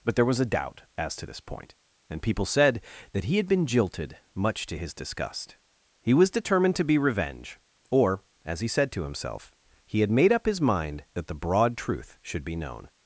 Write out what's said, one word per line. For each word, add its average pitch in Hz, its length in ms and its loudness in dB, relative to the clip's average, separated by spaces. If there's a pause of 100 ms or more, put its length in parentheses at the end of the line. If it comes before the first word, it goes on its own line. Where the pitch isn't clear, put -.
But 117 120 -2
there 120 100 6
was 123 140 2
a 131 60 2
doubt 73 380 -4 (140)
as 80 200 -6
to - 100 -10
this - 160 -16
point, - 340 -14 (340)
and 80 120 -8
people 104 240 -2
said 139 360 4 (320)
that 92 120 -2
he 151 120 0
had 202 100 0
been 185 200 2
jilted 95 500 0 (160)
much 101 340 -2
to 85 100 -6
his 80 180 -6
disgust. - 640 -10 (440)
He 117 120 2
was 180 180 6
determined 185 460 2
to 175 80 -2
be 151 140 2
revenge, 85 600 -2 (320)
or, 98 320 4 (220)
as 82 160 -4
he 113 60 -2
said 139 260 0
to 92 100 -4
himself, 67 500 -10 (320)
"he 107 160 0
had 104 100 4
made 143 200 6
up 233 140 0
his 202 160 -2
mind 80 440 0 (100)
that 82 120 -4
the 80 80 -8
broad 101 420 2
truth - 440 -6
should 78 240 -8
be 82 100 -6
known." 67 340 -8 (160)